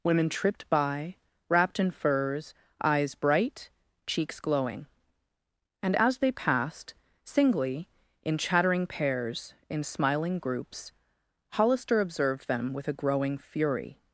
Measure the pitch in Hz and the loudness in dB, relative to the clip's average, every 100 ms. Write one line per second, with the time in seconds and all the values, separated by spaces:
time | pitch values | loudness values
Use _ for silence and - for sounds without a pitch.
0 | 175 165 160 - 196 - - 156 143 143 | 4 2 2 0 -2 -2 0 0 2 -2
1 | 160 - _ _ _ 175 185 - 185 - | -8 -12 _ _ _ 4 4 2 0 2
2 | 147 135 135 143 156 _ _ _ - 147 | 2 2 0 -4 -8 _ _ _ 0 2
3 | 143 - 143 151 240 - - _ _ _ | 0 0 2 2 2 -6 -20 _ _ _
4 | - - 156 - - 147 127 104 151 _ | -6 -4 -4 -6 -2 0 0 -6 -14 _
5 | _ _ _ _ _ _ _ _ 190 190 | _ _ _ _ _ _ _ _ 0 2
6 | 233 254 262 - - 127 139 - - - | 2 2 0 0 0 0 -2 -8 -20 -20
7 | _ _ - - 277 190 131 135 180 _ | _ _ -2 2 4 2 -2 -4 -10 _
8 | _ _ 156 156 - 180 180 180 180 - | _ _ -4 -2 2 2 4 2 -2 -2
9 | 143 127 120 - - _ _ 156 147 - | -2 0 -4 -6 -12 _ _ -6 -6 -2
10 | 139 147 170 185 131 123 143 - - _ | 0 0 -2 -4 -4 -4 -6 -14 -18 _
11 | _ _ _ _ _ - 226 254 - 226 | _ _ _ _ _ 0 2 2 0 0
12 | 185 165 139 135 - 120 127 135 147 139 | 0 0 -2 -2 -4 -2 -2 -4 -6 -2
13 | 139 139 139 139 - 151 151 120 65 - | -2 0 -2 -4 -8 -2 0 -2 -6 -16
14 | _ | _